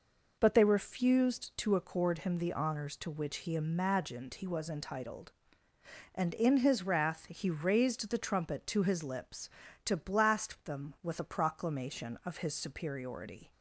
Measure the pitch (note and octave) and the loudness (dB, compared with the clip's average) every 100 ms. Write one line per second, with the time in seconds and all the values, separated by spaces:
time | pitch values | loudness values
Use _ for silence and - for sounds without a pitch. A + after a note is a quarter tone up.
0 | _ _ _ _ G#3+ A#3 G#3 G#3 - - | _ _ _ _ 6 8 8 4 0 0
1 | B3 B3+ B3+ - - - G#3+ F#3+ - F3+ | 4 4 4 0 -10 -6 0 0 0 0
2 | F3 E3 F#3 F3 E3+ A#2+ D#3 D3 D3 - | 0 0 -2 -2 -2 -2 -2 -2 -6 -8
3 | E3+ D3+ D3 - - D#3+ D#3 E3 F#3+ G3 | -8 -6 -6 -6 -4 -2 -2 0 2 0
4 | D3+ B2 C3 - F#3 E3 D#3+ D3+ - C3+ | 0 -8 -10 -8 -4 -4 -4 -8 -6 -8
5 | A#2 - F3 _ _ _ _ _ - - | -8 -10 -14 _ _ _ _ _ -20 -20
6 | - - F3 - A#3+ C#4 C4 A#3+ F3+ E3 | -12 -2 -2 2 4 6 6 4 2 2
7 | D#3 D#3 - F3 F#3 D#3 E3+ G#3+ B3+ A3+ | 2 -2 -12 -4 -2 0 2 4 4 0
8 | G3+ A3 - F#3+ E3 C#3+ - G#3 F#3+ F3 | -4 -4 -2 -2 -2 -6 -2 0 2 0
9 | D3 B2+ - - - - - - - F#3 | -4 -8 -8 -14 -14 -16 -20 -12 -4 -2
10 | - G3+ G#3+ G#3+ - - - C#3 C#3+ - | 0 2 4 2 -4 -12 -8 -8 -8 -8
11 | E3+ D#3+ D3 - D#3+ - E3+ C#3 B2+ - | -6 -6 -4 0 0 0 -4 -4 -6 -8
12 | A#2 A#2 F3+ - D#3 - D3 - D#3 C#3 | -8 -8 -8 -4 -6 -4 -10 -6 -6 -6
13 | B2+ B2 - F#2+ - _ | -6 -8 -10 -14 -18 _